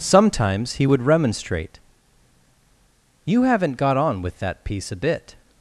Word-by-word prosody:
Sometimes 125 - +3
he 140 - +1
would 135 -2 +3
remonstrate. 120 - 0 1.4
"You 230 +10 +3
haven't 195 - +1
got 135 +1 +1
on 135 - 0
with 90 -1 -8
that - - -7
piece 100 -3 -8
a - - -7
bit!" 90 - -4
135 Hz, 140 wpm, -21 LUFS, 105-165 Hz, 1.4 s, Sometimes